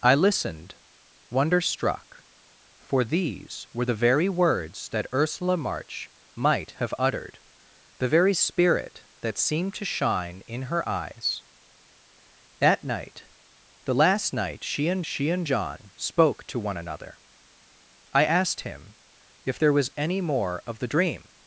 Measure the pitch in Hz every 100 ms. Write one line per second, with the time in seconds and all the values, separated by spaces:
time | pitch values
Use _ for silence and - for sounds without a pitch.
0 | 123 139 190 - 104 80 87 - - -
1 | _ - - 123 151 175 - - 107 -
2 | - - - _ - _ _ - - 131
3 | 113 170 170 87 - - - 117 123 107
4 | 120 139 190 175 170 107 85 - - 110
5 | - 131 151 - 180 180 117 78 - -
6 | - - - - 139 120 - - 120 -
7 | 131 104 - - - _ - - _ _
8 | 127 156 190 196 - - 180 117 - -
9 | - - 117 - - 151 190 - 202 -
10 | 123 98 87 90 - 117 127 170 - 95
11 | 80 - - - - - - _ _ _
12 | _ _ - - _ - 147 196 139 107
13 | - - - - _ _ _ _ - 127
14 | 165 208 - 127 90 73 - - 156 185
15 | 170 - 143 180 156 120 82 73 - -
16 | - - 160 - - 120 104 90 85 76
17 | - - - _ - - - - - _
18 | - 135 151 170 185 - 110 71 87 -
19 | _ _ - _ - - 151 143 131 -
20 | 156 190 170 135 95 90 - 113 120 151
21 | 185 104 - _